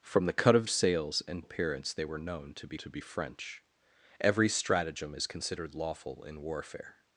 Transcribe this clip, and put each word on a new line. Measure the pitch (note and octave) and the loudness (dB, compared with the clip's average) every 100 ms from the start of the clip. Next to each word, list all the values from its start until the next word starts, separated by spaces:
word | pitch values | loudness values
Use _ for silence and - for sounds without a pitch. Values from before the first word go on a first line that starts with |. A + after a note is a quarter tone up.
From | - G2 | 2 2
the | F2+ | 2
cut | - B2 | 6 8
of | A#2 A2+ | 8 4
sails | - F#2 F2 D2 - - | 2 4 4 0 -4 -4
and | E2+ | -8
appearance | - - E2+ C#2+ C#2+ | -8 -4 -2 -2 -6
they | - D#2 | -6 -6
were | D#2 | -4
known | E2 E2+ D2 | -6 -8 -10
to | - C#2+ | -14 -12
be | D#2 | -12
to | - | -10
be | D2 | -12
French. | - - C#2 - - - _ _ _ _ _ - | -6 -4 -4 -6 -12 -14 _ _ _ _ _ 2
Every | G2+ G#2 G#2+ | 4 6 4
stratagem | - - F#2 E2 D2+ D2 | 4 2 2 2 -4 -8
is | C#2+ - | -6 -6
considered | E2+ - F2 D#2+ | -6 -6 -6 -6
lawful | D2 D#2+ D#2+ - C2 | -4 -4 -4 -10 -10
in | - D2+ | -12 -8
warfare. | D2+ D2+ - - - _ _ | -4 -6 -6 -12 -14 _ _